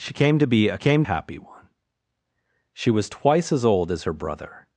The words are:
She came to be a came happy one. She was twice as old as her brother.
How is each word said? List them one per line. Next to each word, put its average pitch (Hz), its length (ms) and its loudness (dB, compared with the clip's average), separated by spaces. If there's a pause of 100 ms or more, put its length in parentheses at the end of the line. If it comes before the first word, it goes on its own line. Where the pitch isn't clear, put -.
She - 100 -14
came 147 260 2
to 147 80 2
be 110 200 4
a 92 120 -4
came 147 260 2
happy 82 360 -4
one. - 300 -20 (1040)
She - 160 -2
was 107 180 0
twice 156 440 0
as 135 120 0
old 92 280 2
as 82 100 -4
her 85 120 -6
brother. 78 520 -12 (120)